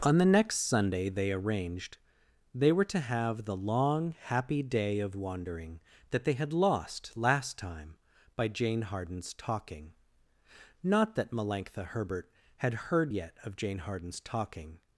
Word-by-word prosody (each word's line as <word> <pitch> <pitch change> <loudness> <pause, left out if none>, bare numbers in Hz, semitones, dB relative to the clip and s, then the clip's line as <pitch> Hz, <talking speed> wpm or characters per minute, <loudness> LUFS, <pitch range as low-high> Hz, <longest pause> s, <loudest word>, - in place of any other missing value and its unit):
On 145 +3 +7
the 180 - +8
next 210 +5 +6
Sunday 100 -5 +2
they 100 0 0
arranged, 95 -2 -3 0.6
they 140 +4 +7
were 195 +4 +5
to 200 -1 -1
have 115 -5 -2
the 105 -2 -3
long 140 - +1
happy 130 +3 0
day 105 -6 0
of 100 -2 -3
wandering 90 -4 -7 0.3
that - - 0
they 150 - +3
had 155 +3 -3
lost 195 +4 +1
last 130 +4 +3
time 80 -5 -11 0.4
by 115 -3 +1
Jane 115 +1 0
Harden's 90 -4 -7
talking. 80 +2 -7 0.9
Not 210 +4 +4
that - - -1
Melanctha 105 -4 -4
Herbert 95 -3 -5 0.3
had 125 -2 0
heard 160 +6 +1
yet 85 -5 -5
of 100 -4 -10
Jane 100 -3 -3
Harden's 90 -3 -7
talking. 80 -7 -7
105 Hz, 150 wpm, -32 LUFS, 95-135 Hz, 0.9 s, the